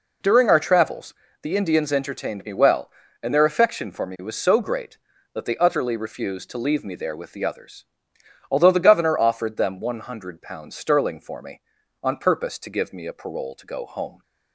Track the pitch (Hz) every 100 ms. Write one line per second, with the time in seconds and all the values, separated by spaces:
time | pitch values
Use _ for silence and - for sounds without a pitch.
0 | _ _ 196 233 233 156 - 180 156 -
1 | - _ _ _ 151 190 170 156 147 143
2 | 139 123 127 104 107 101 135 69 - _
3 | _ _ 120 147 151 - 233 - 107 87
4 | 92 92 95 - - 226 156 82 - -
5 | _ _ _ 113 117 117 175 156 123 113
6 | 107 - 104 92 - 120 127 147 101 85
7 | 80 78 85 101 92 76 53 - _ _
8 | _ _ _ _ _ 143 175 180 185 190
9 | 160 156 113 - 113 107 98 95 117 117
10 | 117 117 92 82 - 87 76 - - 147
11 | 107 80 - 64 69 - _ _ _ _
12 | 131 135 - 170 80 - 107 98 90 92
13 | 82 - 95 80 67 - - 67 62 -
14 | 80 - _ _ _